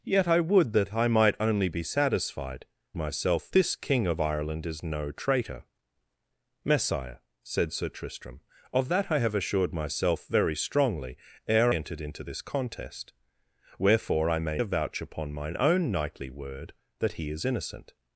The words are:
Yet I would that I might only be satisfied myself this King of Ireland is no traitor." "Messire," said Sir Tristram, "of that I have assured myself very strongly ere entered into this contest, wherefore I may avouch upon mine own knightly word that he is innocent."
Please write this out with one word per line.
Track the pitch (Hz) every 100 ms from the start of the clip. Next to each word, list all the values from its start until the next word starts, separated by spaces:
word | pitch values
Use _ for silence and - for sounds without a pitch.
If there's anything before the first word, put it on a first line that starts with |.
Yet | - 196 175
I | 170
would | 165 196 131
that | 107 98
I | 110 120
might | 113 107 -
only | 110 104 92
be | 87
satisfied | 80 - 143 104 - - 67 65 - _ _
myself | 85 76 - 92 85 -
this | 190 175
King | - - 131 95
of | 82
Ireland | 78 76 78 78
is | 80 78
no | 82 76 73
traitor." | - - 131 - 65 - _ _ _ _ _ _ _ _ _
"Messire," | - 147 - 76 64 60 _ _
said | - - 82
Sir | - 82
Tristram, | - 71 - 65 64 _ _ _
"of | 131 131
that | 180 190
I | 151
have | 117
assured | 104 - 98 87
myself | 82 76 - 92 82 -
very | 110 90
strongly | 76 - 143 135 82 64 65 - - -
ere | 110 120
entered | 87 78 78
into | 73 -
this | 71 67
contest, | - 139 127 - 60 - - _ _ _ _ _ _ -
wherefore | 95 110 - 78 80
I | 82
may | 80 78
avouch | 110 87 76 -
upon | 80 - 76
mine | 73 76 -
own | 143 185 156
knightly | 87 76 - 67
word | 67 67 67 80 - _ _
that | 110
he | - 76
is | 78
innocent." | 127 117 - 55 - _ _